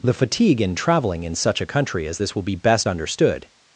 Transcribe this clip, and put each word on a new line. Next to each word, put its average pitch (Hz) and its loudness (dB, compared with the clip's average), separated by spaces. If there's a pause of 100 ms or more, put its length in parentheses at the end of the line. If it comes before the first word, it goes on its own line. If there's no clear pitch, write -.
The 120 2
fatigue 139 2
in 92 0
traveling 110 0
in 85 -6
such - 0
a 90 -4
country 101 -2
as 80 -6
this 101 -4
will 104 -4
be 98 -2
best 110 2
understood. 85 0 (300)